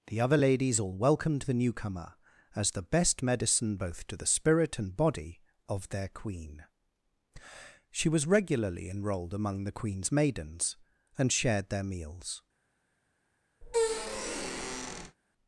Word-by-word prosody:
The 110 +2 -3
other 130 +6 +5
ladies 130 -4 +4
all 95 -3 -4
welcomed 145 +4 +2
the 135 - -1
newcomer 105 -8 -3 0.4
as 105 -2 +2
the 100 - -6
best 160 - +3
medicine 115 -3 +3
both 90 -3 -8
to - - -9
the - - -9
spirit 160 -3 +4
and 95 -4 -5
body 95 - -1 0.3
of 100 -2 -6
their 95 -2 -5
Queen. 80 -9 -12 1.3
She 165 - +1
was 160 -2 +2
regularly 145 - +2
enrolled 100 -3 -5
among 100 -1 -3
the 100 - -5
Queen's 105 -5 -4
maidens, 85 - 0 0.4
and 130 -3 +2
shared 100 -4 +2
their 100 -1 -3
meals. 90 -2 -8
105 Hz, 125 wpm, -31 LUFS, 95-135 Hz, 1.3 s, other